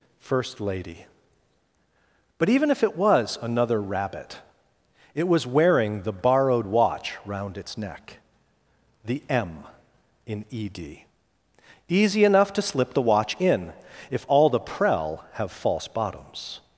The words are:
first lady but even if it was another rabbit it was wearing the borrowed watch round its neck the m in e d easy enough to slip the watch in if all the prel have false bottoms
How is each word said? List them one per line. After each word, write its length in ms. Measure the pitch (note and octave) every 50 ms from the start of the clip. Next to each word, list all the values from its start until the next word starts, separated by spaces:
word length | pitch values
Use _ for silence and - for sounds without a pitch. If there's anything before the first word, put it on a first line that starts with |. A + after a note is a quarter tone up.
| _ _ _ _
first 400 | _ - C#3 B2+ A#2+ - - -
lady 460 | G#2+ G2+ F#2+ F#2 F2 E2 E2 - - _ _ _ _ _ _ _ _ _ _ _ _ _ _ _ _ _ _ _ _ _ _ _ _ _ _
but 120 | _ E3 F3+
even 220 | B3 C#4 D4+ D4
if 120 | C4+ - A#3+
it 140 | G3 -
was 400 | E3 F#3+ G#3+ F#3 C3 A2 - - -
another 400 | A#2 A2+ A#2 A#2+ A#2+ A2+ A#2 G#2+
rabbit 560 | G2+ F#2+ G2 F#2+ G2 F#2+ - D2+ - - - - - _ _ _ _ _ _ _ _ _ _ _ _ _ _
it 140 | D3 E3+
was 180 | F#3 E3+ D#3+ A#2+
wearing 580 | B2+ B2 D3 D#3+ F3+ E3+ C3 A2 G#2 G#2+ G2+ F2+
the 100 | A2 G2+
borrowed 540 | F#2 - B2+ C3 C3+ C3+ C3+ B2 A#2+ G#2+
watch 500 | F#2+ G2+ A#2 A#2 F2+ D2+ - - - - - -
round 320 | G2 G2+ G2 G2+ G2 F2+
its 200 | G2 F2+ - -
neck 420 | A2+ G#2 F#2 D2+ - _ - - - _ _ _ _ _ _ _ _ _ _ _ _ _ _ _ _ _
the 180 | A2 B2+ C3 - -
m 360 | C#3+ B2 G#2 F2 D#2+ D#2 - - - _ _ _ _ _ _ _ _ _ _
in 180 | - A2 G#2 G#2+ _
e 180 | C3 A2 G#2+ G2
d 380 | F#2 F#2 E2+ C#2+ D2+ - - _ _ _ _ _ _ _ _ _ _ _ _ - - _ _ -
easy 340 | E3+ F#3+ G#3+ G#3 G3 G#3+
enough 300 | G#3 G3+ G3 G3 G3+ G3
to 100 | G3+ G#3
slip 300 | G3+ - - C3+ B2 -
the 80 | - C#3+
watch 340 | B2 A2+ G#2+ G#2 G#2+ - - -
in 320 | F3+ F#3 C#3+ G2 F2 E2+ - - - - - - - -
if 160 | C3 A#2+ - -
all 220 | C#3+ C#3+ D#3 D3+
the 100 | B2 A2+
prel 600 | - - - - G3+ G3+ B2+ F2 D#2 D#2 D#2+ - - -
have 180 | - - A2 F#2
false 380 | - - - A2 F2 D#2 - -
bottoms 720 | - A2+ A2 G2 E2 C#2+ C2+ - - - - - - - _ _ _